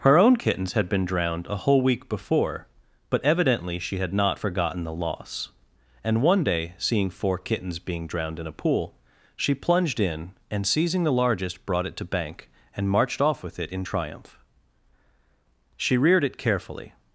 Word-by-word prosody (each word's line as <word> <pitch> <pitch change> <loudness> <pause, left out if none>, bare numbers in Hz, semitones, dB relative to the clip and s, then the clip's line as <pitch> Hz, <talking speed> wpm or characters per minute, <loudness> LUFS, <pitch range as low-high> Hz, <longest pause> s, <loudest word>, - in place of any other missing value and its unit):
Her 135 +3 +8
own 240 +7 +8
kittens 95 - -1
had 105 -5 +1
been 95 0 +1
drowned 85 -2 -1
a 100 - -3
whole 140 +5 +4
week 130 -2 +1
before, - - -1 0.4
but - - +1
evidently 130 - +2
she 90 +2 -4
had 95 0 -3
not 100 -1 +2
forgotten 90 -3 -2
the 80 -1 -6
loss; 85 0 -5 0.5
and 110 +1 +1
one 180 +5 +5
day, 85 - -1
seeing 100 0 +1
four 95 +1 -2
kittens 95 -6 -4
being 85 -2 -6
drowned 80 -1 -4
in 80 - -7
a 80 - -6
pool, 75 - -1 0.4
she 140 - +1
plunged 175 -1 +1
in, 85 -1 -2 0.2
and 100 -2 -2
seizing 170 - +2
the 155 - +2
largest 110 -9 0
brought 90 -1 0
it - - -10
to - - -5
bank, - - -5 0.2
and 100 0 -1
marched 120 +7 +2
off 150 0 +2
with 90 -1 -10
it 85 -1 -4
in 95 0 -4
triumph. 95 - -6 1.4
She 125 - +2
reared 160 +4 +5
it 135 - -3
carefully. - - -3
100 Hz, 180 wpm, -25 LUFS, 90-135 Hz, 1.4 s, Her